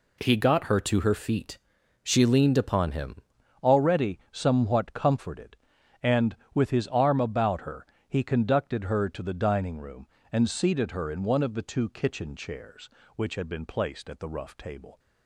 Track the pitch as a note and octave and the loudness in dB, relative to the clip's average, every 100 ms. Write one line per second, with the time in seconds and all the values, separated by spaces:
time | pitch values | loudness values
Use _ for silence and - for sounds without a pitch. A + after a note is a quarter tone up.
0 | _ _ - A#2 B2+ E3 - G2+ - G#2 | _ _ 0 2 4 2 2 0 2 2
1 | G#2+ G#2 - A2 - - _ _ _ _ | 2 0 -2 -4 -4 -20 _ _ _ _
2 | - B2+ A#2+ C3 C#3+ C3 - G2 E2+ D2 | -2 4 6 6 6 4 2 0 0 -4
3 | C2+ C2+ _ _ _ _ B2+ C#3 D3 F3 | -8 -12 _ _ _ _ 4 4 4 2
4 | A2+ F2+ _ - C#3+ B2+ G#2+ A#2 G#2 - | 0 -4 _ -2 2 4 4 0 -2 0
5 | D3 C#3 - D2 - - _ _ _ _ | 0 0 -4 -12 -16 -20 _ _ _ _
6 | B2 A#2+ A#2 - _ - C3 B2 G#2+ A#2+ | 2 4 2 -2 _ 0 2 0 0 2
7 | C#3+ C#3 A#2+ A2 A2 F2+ - C#2 - _ | 2 2 0 0 0 -2 -8 -12 -16 _
8 | _ C3+ B2 B2 G#2+ C3+ - A#2+ F#2+ G#2+ | _ -4 0 0 2 0 0 -6 -2 0
9 | G2 - F#2 F2+ G#2+ G2+ F#2 D#2+ C#2+ C2 | -2 -4 -8 -2 0 0 -2 -8 -12 -14
10 | - _ _ A#2 A#2 - F3+ D#3 G2+ F2+ | -20 _ _ 0 0 2 0 0 -2 -4
11 | D#2 D#2+ G2 C#3 C#3 A2+ - C3+ A2+ - | -4 -4 0 0 0 -4 -6 -4 -4 -2
12 | C3 - D#2+ C#2 - C#2 A#1 - - _ | -6 -4 -10 -10 -12 -12 -14 -20 -20 _
13 | _ - G#2+ - E2 E2 D#2 - E2+ C2+ | _ -6 -6 -6 -6 -8 -6 -4 -4 -6
14 | - C#2+ E2 D2+ C2+ - - C#2+ - - | -16 -12 -10 -8 -10 -14 -14 -14 -16 -20
15 | _ _ | _ _